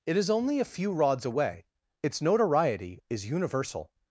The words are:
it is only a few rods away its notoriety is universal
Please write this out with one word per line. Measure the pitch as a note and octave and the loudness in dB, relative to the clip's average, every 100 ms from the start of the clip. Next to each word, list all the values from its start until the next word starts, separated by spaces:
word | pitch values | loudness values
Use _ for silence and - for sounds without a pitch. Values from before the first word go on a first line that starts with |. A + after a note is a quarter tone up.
| - | 0
it | F3 | 0
is | F#3+ | 2
only | A3 B3+ C#4+ | 0 0 -2
a | |
few | A#3 - G3+ | -2 -4 -4
rods | E3+ C#3+ C3+ | 2 2 2
away | B2+ A#2+ C3 E2+ _ _ _ _ | 0 0 -2 -4 _ _ _ _
its | D3 - | -4 0
notoriety | D#3 A3 G#3 D3 D#3+ G2+ F2+ F#2 _ | 2 4 4 4 2 0 -6 -12 _
is | A2+ G2 | -6 -4
universal | E3 F3 C3 C#3 E2 D#2 _ _ | -2 -2 -2 -4 -8 -10 _ _